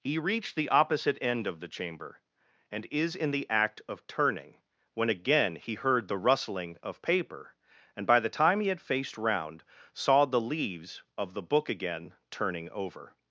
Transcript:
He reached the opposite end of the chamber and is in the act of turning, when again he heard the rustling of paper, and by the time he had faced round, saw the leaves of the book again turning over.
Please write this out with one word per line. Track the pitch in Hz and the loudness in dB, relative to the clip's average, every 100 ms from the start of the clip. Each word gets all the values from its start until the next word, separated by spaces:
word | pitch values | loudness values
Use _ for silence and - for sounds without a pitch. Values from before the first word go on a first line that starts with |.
He | 135 156 | -2 -2
reached | 165 226 - | 0 -2 -2
the | - 156 | -4 4
opposite | 143 156 147 147 139 | 4 6 2 0 0
end | 123 120 | 0 0
of | 98 80 | -2 -6
the | 85 | -10
chamber | - 90 80 76 - _ _ _ _ _ | -6 -8 -8 -14 -16 _ _ _ _ _
and | 107 104 | -10 -6
is | 147 165 | -4 -4
in | 160 151 | -2 -2
the | 139 - | -2 0
act | 110 107 - - | 2 2 -2 -12
of | 101 - | -12 -8
turning, | - 143 92 73 _ _ _ _ | 0 0 0 -12 _ _ _ _
when | - 113 | -2 0
again | 95 95 147 101 80 | 0 2 2 2 -2
he | - | -8
heard | 107 135 123 95 | -2 2 2 0
the | 98 | 0
rustling | 107 135 - 95 87 85 | 4 2 0 -6 -6 -8
of | 104 90 | -10 -6
paper, | - 180 - 69 - _ _ _ _ | -2 -2 -2 -12 -16 _ _ _ _
and | - 107 | -6 4
by | 120 | 4
the | 110 | 2
time | - 160 202 | 2 2 4
he | 202 | 0
had | 185 | -4
faced | - 135 135 - | -2 -2 -2 -2
round, | 110 98 78 80 _ - - | 0 0 -2 -10 _ -20 -20
saw | - - 135 | -2 4 6
the | 143 123 | 6 2
leaves | 113 160 120 87 82 - _ - | 0 -2 -4 -6 -12 -16 _ -6
of | 95 | -4
the | 95 | -6
book | 87 147 147 | 2 2 2
again | 98 87 82 82 _ _ | -4 -4 -4 -10 _ _
turning | - 101 87 82 | -4 -2 -2 -6
over. | 104 95 78 71 _ _ | -6 -6 -8 -18 _ _